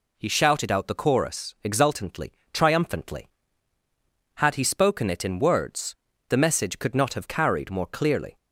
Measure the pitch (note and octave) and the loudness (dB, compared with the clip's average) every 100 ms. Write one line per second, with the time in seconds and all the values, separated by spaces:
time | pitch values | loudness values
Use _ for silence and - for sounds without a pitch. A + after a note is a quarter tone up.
0 | _ _ G#2+ - D3+ D3+ G#2 G2 - G2+ | _ _ -4 2 4 2 0 -2 -2 -2
1 | D3+ B2 - - - - G#2 G#2 D3 - | 2 2 0 -6 -12 -8 -4 2 2 2
2 | F#2+ - - _ _ - D#3+ D#3+ F3 D#3+ | -10 -8 -12 _ _ 2 4 4 0 -4
3 | - C3+ - _ _ _ _ _ _ _ | -6 -12 -14 _ _ _ _ _ _ _
4 | _ _ _ - D3 C#3+ B2+ - G3 G3+ | _ _ _ 0 0 2 -2 2 2 2
5 | G#2+ F2+ G2 F2+ D3 C3 C2+ - - - | -2 -2 -4 0 2 2 -2 -8 -12 -14
6 | _ _ _ A#2+ D#3+ - F#2+ - A#2 C3 | _ _ _ 2 2 2 -2 -2 -2 0
7 | C3+ G#2+ - - D3+ E2 C2+ F#2+ F2+ - | -2 -4 -6 -2 0 0 -2 -4 -6 -2
8 | D3+ A#2+ - _ _ | 0 0 -4 _ _